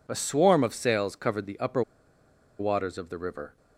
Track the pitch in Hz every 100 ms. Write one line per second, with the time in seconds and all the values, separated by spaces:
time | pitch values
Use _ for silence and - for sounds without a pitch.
0 | - 120 - 139 190 170 117 - 123 110
1 | 101 - 123 107 98 98 123 131 113 _
2 | _ _ _ _ _ - 101 101 92 95
3 | 85 87 90 76 73 _ _